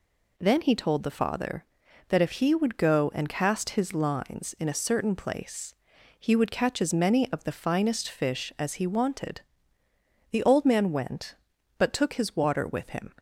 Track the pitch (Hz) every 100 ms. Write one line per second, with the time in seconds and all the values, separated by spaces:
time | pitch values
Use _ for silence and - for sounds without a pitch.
0 | _ _ _ _ 185 269 - 226 - 151
1 | 147 - - - - - _ _ _ -
2 | _ 180 170 - 269 320 285 - 160 151
3 | 147 - 151 - 185 214 - - 185 160
4 | 151 139 - - - - 156 143 - 233
5 | 214 185 - - - - - _ _ _
6 | - _ - 226 220 - 247 - 175 170
7 | 180 247 240 156 - - 170 175 214 226
8 | - - 135 127 - - 147 - 180 214
9 | 254 - - - _ _ _ _ _ _
10 | _ _ _ 220 208 277 277 220 196 143
11 | - - - - _ _ _ _ 139 -
12 | 294 - 202 - 147 143 - 85 - -
13 | - -